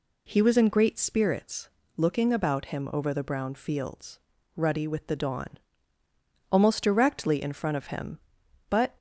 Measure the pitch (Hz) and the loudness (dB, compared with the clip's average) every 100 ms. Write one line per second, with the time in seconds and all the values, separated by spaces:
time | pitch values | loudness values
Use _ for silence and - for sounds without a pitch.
0 | _ _ - 208 220 240 220 208 220 - | _ _ -2 2 4 4 4 4 2 0
1 | - 220 202 131 - - - _ _ - | -4 0 0 -2 -8 -16 -16 _ _ -2
2 | 165 233 233 233 156 139 - 143 139 147 | 0 2 0 0 0 -2 -4 -8 -4 -4
3 | 147 143 135 139 131 135 - 143 120 - | -2 -4 -4 -6 -6 -8 -6 -6 -6 -10
4 | - - _ _ _ - 160 151 151 156 | -20 -20 _ _ _ -2 -2 0 -4 -6
5 | - 156 143 127 - - _ _ _ _ | -6 -4 -4 -4 -10 -14 _ _ _ _
6 | _ _ _ _ _ 190 214 214 208 202 | _ _ _ _ _ 6 6 4 0 4
7 | 269 - 151 147 151 143 156 147 - - | 2 0 0 0 -2 -4 -4 -4 -4 -8
8 | - 156 _ _ _ _ _ 208 254 _ | -8 -12 _ _ _ _ _ 0 0 _